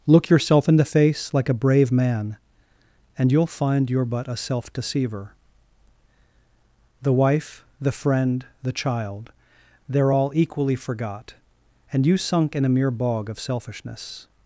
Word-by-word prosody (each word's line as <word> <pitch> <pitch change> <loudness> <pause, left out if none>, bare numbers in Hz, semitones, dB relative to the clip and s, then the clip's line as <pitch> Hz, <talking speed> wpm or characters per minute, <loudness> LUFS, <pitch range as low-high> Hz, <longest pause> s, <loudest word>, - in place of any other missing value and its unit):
Look 165 +3 +7
yourself 160 -3 +5
in 160 -1 +7
the 155 - +5
face 150 +2 +2
like 140 -3 0
a 135 - +2
brave 135 +2 +3
man, 120 -4 0 0.8
and 130 0 +2
you'll 165 +3 +4
find 140 -4 -1
you're 130 0 0
but 120 +2 -5
a 120 - -6
self 120 -2 -5
deceiver. 115 -6 -5 1.7
The 140 -2 +2
wife, 135 +4 +1 0.2
the 140 0 0
friend, 130 -2 -1 0.2
the 130 0 -4
child, 115 -6 -5 0.6
they're 135 0 +2
all 135 +1 +1
equally 145 -4 0
forgot, 115 -5 -9 0.6
and 135 -1 +1
you 185 +4 +4
sunk 165 -5 0
in 140 -2 0
a - - +1
mere 130 +1 +2
bog 115 -3 -3
of 110 -2 -10
selfishness." 120 -4 -9
130 Hz, 150 wpm, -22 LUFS, 120-140 Hz, 1.7 s, Look